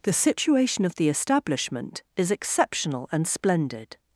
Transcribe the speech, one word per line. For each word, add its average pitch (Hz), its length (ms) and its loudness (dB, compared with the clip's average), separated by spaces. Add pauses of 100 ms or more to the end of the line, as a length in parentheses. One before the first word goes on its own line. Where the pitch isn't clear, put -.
The 190 100 0
situation 262 680 2
of 180 120 0
the 156 140 2
establishment 147 920 -2 (140)
is 180 160 0
exceptional - 800 -2
and 160 160 0
splendid. 143 720 -2 (180)